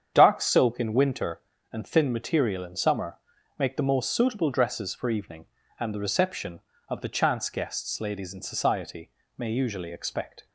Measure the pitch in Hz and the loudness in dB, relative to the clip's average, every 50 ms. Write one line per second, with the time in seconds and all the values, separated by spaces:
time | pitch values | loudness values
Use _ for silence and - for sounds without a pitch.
0 | _ _ _ 135 151 180 175 - - - - 165 131 120 113 - 120 110 107 123 | _ _ _ 8 8 8 8 2 -4 2 4 6 4 4 2 0 -2 2 4 4
1 | 143 143 - - 107 85 82 - _ _ _ _ _ _ - 113 104 - - 165 | 2 2 2 -2 -2 -4 -4 -6 _ _ _ _ _ _ -8 -8 -8 2 2 2
2 | 147 131 120 117 - - - 160 131 110 95 92 92 87 92 - - 156 147 117 | 2 2 -2 -4 -2 0 2 2 2 2 0 -2 -6 -8 -8 0 0 0 2 0
3 | 92 85 - _ _ _ _ _ _ _ _ - 143 127 - - 139 135 139 131 | -4 -6 -8 _ _ _ _ _ _ _ _ -2 -2 -2 0 0 0 2 2 2
4 | - - - - 240 262 - 202 170 147 131 135 123 120 - - 104 90 - - | 0 0 2 2 2 2 2 0 -2 0 2 2 0 0 0 -6 -6 -8 -6 -4
5 | - 123 113 107 98 - 82 80 85 _ _ _ _ _ _ _ 117 110 104 104 | -2 -2 -2 -2 -4 -6 -14 -16 -16 _ _ _ _ _ _ _ -6 -4 -4 -4
6 | 101 98 - - 180 185 - - - 92 85 - _ _ _ _ _ _ 127 113 | -4 -2 2 0 0 0 -2 -8 -8 -8 -10 -12 _ _ _ _ _ _ -8 -6
7 | - 113 - - 165 151 127 113 - - - 104 90 - - - - - - - | -6 -6 -2 0 0 0 0 -2 -4 -6 -4 -4 -6 -4 -6 -8 -6 -6 -6 -4
8 | 110 104 104 95 98 90 92 95 - - - - - 131 113 98 87 - - 85 | -4 -4 -4 -4 -6 -8 -8 -10 -10 -8 -6 0 0 0 0 0 -4 -8 -10 -14
9 | 80 _ _ _ _ _ _ - 123 110 110 127 135 117 101 95 87 85 85 - | -14 _ _ _ _ _ _ -6 -4 -2 0 0 0 0 -2 -4 -6 -6 -8 -8
10 | - - - - - - _ - _ _ | -8 -6 -6 -6 -8 -8 _ -20 _ _